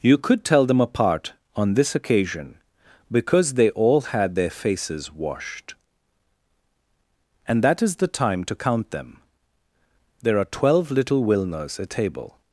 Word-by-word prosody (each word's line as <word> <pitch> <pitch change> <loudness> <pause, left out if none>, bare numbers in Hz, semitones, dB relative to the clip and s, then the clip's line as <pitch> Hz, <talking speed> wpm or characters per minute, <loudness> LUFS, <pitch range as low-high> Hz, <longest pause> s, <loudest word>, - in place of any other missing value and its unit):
You 135 +4 +7
could 235 - +1
tell 145 -4 +5
them 130 0 +3
apart 120 - 0 0.2
on 105 -1 0
this 140 +1 +2
occasion, 95 - -1 0.5
because 145 +6 +2
they 115 -3 +5
all 115 +7 +3
had 100 -9 -2
their 90 -1 0
faces 80 -7 -5
washed. - - -9 1.7
And 115 0 +1
that 170 - +3
is 210 -7 +1
the 185 - +1
time 105 - -2
to - - -5
count 115 -4 -2
them: 70 -6 -11 1.0
there 110 -3 +2
are 100 - 0
twelve 155 - +1
little 135 0 +1
Wilners 95 -9 -2
at - - -9
table. - - -6
120 Hz, 145 wpm, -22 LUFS, 95-140 Hz, 1.7 s, You